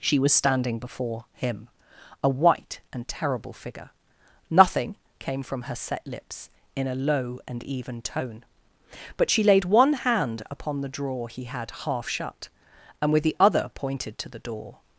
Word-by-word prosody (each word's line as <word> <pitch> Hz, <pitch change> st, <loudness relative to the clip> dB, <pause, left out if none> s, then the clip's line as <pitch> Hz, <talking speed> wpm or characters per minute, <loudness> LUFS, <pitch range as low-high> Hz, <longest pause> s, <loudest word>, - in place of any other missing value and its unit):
She 145 Hz, -, +3 dB
was 140 Hz, +1 st, +5 dB
standing 125 Hz, -4 st, +4 dB
before 120 Hz, -1 st, -6 dB
him, 120 Hz, -2 st, -5 dB, 0.5 s
a 135 Hz, -, +5 dB
white 155 Hz, +6 st, +3 dB
and 125 Hz, -1 st, -8 dB
terrible 135 Hz, -7 st, -3 dB
figure. -, -, -13 dB, 0.6 s
"Nothing," 190 Hz, +4 st, +6 dB, 0.2 s
came 135 Hz, 0 st, -4 dB
from 130 Hz, -1 st, -6 dB
her 125 Hz, -1 st, -6 dB
set -, -, -5 dB
lips, -, -, -10 dB, 0.3 s
in 135 Hz, 0 st, -1 dB
a 130 Hz, -, -3 dB
low 130 Hz, -2 st, -1 dB
and 120 Hz, -1 st, -7 dB
even 125 Hz, -3 st, -7 dB
tone; 115 Hz, -1 st, -5 dB, 0.7 s
but -, -, +2 dB
she 220 Hz, -, +5 dB
laid 195 Hz, -2 st, +7 dB
one 245 Hz, +10 st, +7 dB
hand 215 Hz, -, 0 dB
upon 140 Hz, 0 st, -5 dB
the 140 Hz, -, -5 dB
drawer 130 Hz, -3 st, -5 dB
he 120 Hz, +2 st, -10 dB
had 125 Hz, -3 st, -7 dB, 0.2 s
half -, -, -2 dB
shut -, -, -5 dB, 0.5 s
and 150 Hz, 0 st, +3 dB
with 155 Hz, 0 st, +4 dB
the 155 Hz, -, +1 dB
other 195 Hz, -2 st, +5 dB
pointed 135 Hz, -5 st, -5 dB
to -, -, -6 dB
the 115 Hz, -3 st, -12 dB
door. 110 Hz, -3 st, -9 dB
135 Hz, 170 wpm, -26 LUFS, 125-150 Hz, 0.7 s, laid